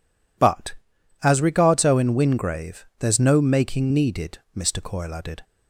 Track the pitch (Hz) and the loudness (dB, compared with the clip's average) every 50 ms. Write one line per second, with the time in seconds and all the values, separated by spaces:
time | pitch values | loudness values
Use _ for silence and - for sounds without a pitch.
0 | _ _ _ _ _ _ _ _ 123 107 85 - - - - - _ _ _ _ | _ _ _ _ _ _ _ _ 2 2 2 0 -12 -16 -16 -16 _ _ _ _
1 | _ _ _ _ - 143 143 135 151 165 156 175 170 165 165 - - 151 135 127 | _ _ _ _ 0 0 2 2 0 0 2 2 4 4 2 2 2 2 2 2
2 | 127 123 117 123 147 143 131 120 - 87 80 80 80 87 95 - - - _ _ | 2 0 0 2 2 0 0 0 -2 -6 -6 -6 -10 -14 -16 -18 -20 -20 _ _
3 | - 117 104 - 127 131 143 151 147 135 131 135 131 - - 135 131 135 135 147 | -2 -2 0 2 4 4 4 4 4 2 2 2 0 0 -2 -4 -2 0 0 0
4 | 147 127 92 - 80 82 - - _ _ _ 95 87 - - 95 - - - 90 | 0 -2 -4 -6 -8 -8 -12 -18 _ _ _ -6 -6 -4 -6 -6 -10 -8 -8 -8
5 | 85 82 80 80 - 85 80 - - _ _ _ _ | -8 -8 -10 -10 -10 -12 -14 -14 -16 _ _ _ _